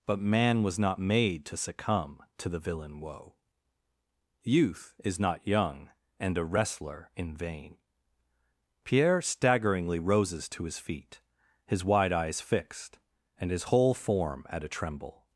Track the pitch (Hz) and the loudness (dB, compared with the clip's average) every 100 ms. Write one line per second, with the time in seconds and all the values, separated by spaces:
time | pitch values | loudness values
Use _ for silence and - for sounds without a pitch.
0 | - 98 101 110 120 117 101 90 101 92 | -2 0 2 4 4 4 2 2 0 0
1 | 95 113 110 82 - - - - - 104 | 2 4 2 -2 -8 -8 -8 -6 -2 -2
2 | 73 71 - - 92 85 85 80 78 73 | -2 -14 -20 -10 -6 -4 -4 -6 -8 -12
3 | 78 71 - _ _ _ _ _ _ _ | -12 -14 -18 _ _ _ _ _ _ _
4 | _ _ _ _ - 147 123 - - _ | _ _ _ _ 2 4 4 0 -16 _
5 | 101 92 98 80 - 104 87 69 - _ | -4 0 0 0 0 2 0 -4 -18 _
6 | _ _ 92 87 82 98 110 - 73 73 | _ _ -2 0 0 0 0 -4 -10 -12
7 | 80 - 87 76 85 78 71 - _ _ | -14 -8 -8 -6 -8 -8 -14 -20 _ _
8 | _ _ _ _ _ _ _ _ - 131 | _ _ _ _ _ _ _ _ 2 4
9 | 165 180 - - 127 123 107 95 87 85 | 4 2 0 2 4 4 4 0 0 -2
10 | 85 104 95 82 - - 82 - - 80 | 4 4 4 -4 -10 -8 -8 -8 -8 -8
11 | - - _ _ _ _ - 98 92 101 | -10 -20 _ _ _ _ -4 -2 4 4
12 | 92 87 80 - - 107 - - - - | 4 2 0 -6 -2 -2 -2 -16 -16 -20
13 | _ _ _ _ 90 90 - 123 131 127 | _ _ _ _ -4 -4 2 4 4 2
14 | - 98 80 67 - 82 78 - 82 71 | -2 0 0 -6 -8 -8 -8 -6 -6 -6
15 | - - _ | -12 -16 _